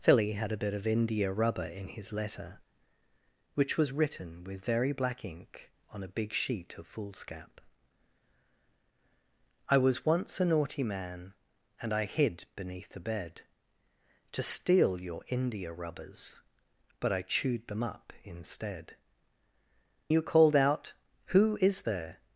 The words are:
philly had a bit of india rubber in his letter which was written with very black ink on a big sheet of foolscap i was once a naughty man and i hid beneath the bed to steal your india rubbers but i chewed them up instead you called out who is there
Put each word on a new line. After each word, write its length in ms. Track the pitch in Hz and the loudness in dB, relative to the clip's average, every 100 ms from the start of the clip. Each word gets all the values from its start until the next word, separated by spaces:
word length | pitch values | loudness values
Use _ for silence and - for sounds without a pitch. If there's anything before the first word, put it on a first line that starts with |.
philly 300 | - 127 104 | 8 6 4
had 200 | 104 107 | -2 -2
a 60 | 107 | -2
bit 160 | 104 | -2
of 140 | 101 107 | 0 0
india 440 | 113 113 107 98 | 2 2 2 0
rubber 360 | 98 113 107 87 | 2 0 0 -6
in 220 | 90 95 | -6 -10
his 220 | - 98 | -10 -6
letter 480 | 107 104 - 87 92 _ _ _ _ _ _ _ _ _ | -4 -4 -6 -12 -14 _ _ _ _ _ _ _ _ _
which 240 | - 139 - | -2 0 2
was 140 | 143 | 0
written 520 | 139 151 - 87 85 | 2 -2 -2 -10 -10
with 220 | 90 98 | -10 -6
very 280 | - 117 135 | 0 0 0
black 300 | 131 127 120 | 0 -2 -4
ink 460 | 98 82 92 - - _ _ | -10 -10 -16 -20 -20 _ _
on 80 | 101 | -10
a 160 | 95 117 | -6 -4
big 160 | 107 | -4
sheet 420 | - - 107 87 - | -4 -4 -4 -6 -16
of 80 | - | -12
foolscap 760 | - 101 101 - 80 78 - - _ _ _ _ _ _ _ _ _ _ _ _ _ _ _ _ _ _ _ - | -10 -10 -10 -12 -12 -14 -20 -20 _ _ _ _ _ _ _ _ _ _ _ _ _ _ _ _ _ _ _ 2
i 80 | 139 | 4
was 260 | 131 123 | 4 2
once 360 | - 170 190 - | 0 0 -2 -2
a 60 | |
naughty 380 | 180 156 143 - | 2 2 0 -2
man 520 | 117 98 90 87 90 - _ _ _ _ | -4 -4 -6 -8 -12 -18 _ _ _ _
and 100 | 110 | -4
i 120 | 107 | -2
hid 400 | 107 - 135 85 - | -2 0 0 0 -14
beneath 340 | - 92 92 - | -10 -8 -8 -12
the 60 | - | -10
bed 420 | 92 110 85 - - _ _ _ _ _ _ _ _ | -4 -4 -6 -12 -20 _ _ _ _ _ _ _ _
to 100 | - | -6
steal 580 | - - - 185 120 92 | -4 -2 4 4 4 2
your 220 | 90 82 - | -6 -8 -4
india 440 | 123 127 107 85 | -2 -2 -4 -8
rubbers 680 | 82 85 82 80 90 - - _ _ _ _ _ _ | -6 -8 -8 -14 -10 -12 -12 _ _ _ _ _ _
but 140 | 117 | -2
i 80 | 95 | -2
chewed 460 | - - 131 120 - | 0 0 0 -2 -4
them 160 | 104 | -4
up 280 | 117 - - - | -4 -4 -18 -18
instead 720 | 98 87 87 - 107 87 80 - _ _ _ _ _ _ _ _ _ _ _ | -12 -12 -12 -8 -8 -8 -12 -20 _ _ _ _ _ _ _ _ _ _ _
you 100 | 160 | 2
called 320 | 160 160 156 | 6 8 8
out 380 | 147 139 147 - - _ _ - | 8 6 2 -4 -20 _ _ 2
who 300 | 185 214 214 | 4 4 4
is 220 | 190 190 | 2 2
there 340 | - 95 82 - _ | -2 -4 -6 -12 _